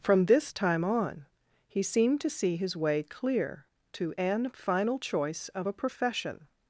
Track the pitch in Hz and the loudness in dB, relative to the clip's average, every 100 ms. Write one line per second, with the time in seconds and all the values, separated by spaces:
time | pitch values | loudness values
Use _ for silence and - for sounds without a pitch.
0 | - 196 180 269 - - 190 165 175 233 | 4 4 6 4 4 -2 0 2 0 0
1 | 180 - 139 _ _ _ _ 196 190 233 | -2 -6 -16 _ _ _ _ -4 0 2
2 | 233 285 311 - 185 170 190 175 156 151 | 4 2 -2 -2 -2 0 -4 0 0 0
3 | 151 - 254 247 156 156 _ _ _ - | -2 -4 0 0 0 -6 _ _ _ -6
4 | 170 - 185 214 247 - - 185 220 262 | -6 -2 0 0 -2 -4 -2 0 0 -2
5 | - 175 147 160 - 190 185 196 262 - | -2 -2 -2 -4 -10 -6 -6 -4 -6 -2
6 | 247 - 160 98 151 _ | -4 -4 -8 -12 -18 _